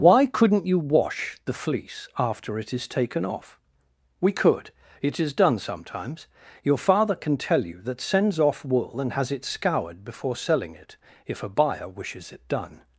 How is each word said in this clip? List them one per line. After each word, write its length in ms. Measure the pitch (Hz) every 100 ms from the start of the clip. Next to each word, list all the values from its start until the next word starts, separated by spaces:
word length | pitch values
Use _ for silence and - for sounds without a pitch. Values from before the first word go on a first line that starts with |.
"Why 240 | 156 233
couldn't 400 | 277 - 226 202
you 140 | 175 180
wash 600 | 147 147 78 - - -
the 80 | -
fleece 540 | - - 127 - - - -
after 400 | 120 107 - 107
it 160 | 107
is 140 | 123 -
taken 360 | - 123 165
off?" 360 | 190 208 - _ _ _ _ _ _ _
"We 120 | 190
could. 400 | 196 170 127 - _ _ -
It 200 | 143 -
is 120 | 156
done 280 | 135 180 110
sometimes. 680 | - 87 80 95 98 165 - _ - -
Your 160 | 139 143
father 340 | - 190 214
can 240 | 180 156 143
tell 300 | - 165 87
you 160 | 90
that 180 | 107 123
sends 400 | - 190 208 160
off 240 | 147 -
wool 380 | 139 127 - 123
and 100 | 131
has 180 | 143 131
it 140 | 139
scoured 640 | - - 185 156 85 87 104
before 320 | - 135 120
selling 360 | - 151 87
it 220 | 82 - - _ - -
if 180 | 120
a 60 | 104
buyer 400 | 104 151 98 90
wishes 420 | 92 92 92 87
it 160 | - _
done." 360 | 127 85 76 _